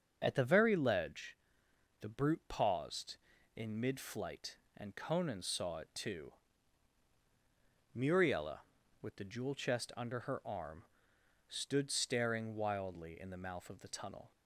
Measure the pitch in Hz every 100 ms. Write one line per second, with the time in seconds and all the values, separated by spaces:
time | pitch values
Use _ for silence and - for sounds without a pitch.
0 | _ _ 120 - 123 185 226 190 131 95
1 | 76 73 - - _ _ _ _ _ _
2 | 107 113 143 165 _ - 113 85 65 -
3 | - - _ _ _ - 113 107 127 135
4 | - 113 85 71 - - _ - 104 -
5 | - 170 175 98 - - 90 80 76 -
6 | 117 87 69 - _ _ _ _ _ _
7 | _ _ _ _ _ _ _ _ _ 120
8 | 135 180 170 87 76 - - _ _ _
9 | 110 - 101 120 131 143 - 120 - -
10 | 120 120 - 131 113 101 76 80 - _
11 | _ _ _ _ _ - - 139 143 -
12 | - 120 117 113 110 107 104 101 95 87
13 | 82 80 95 90 92 90 - 90 98 -
14 | 101 90 - _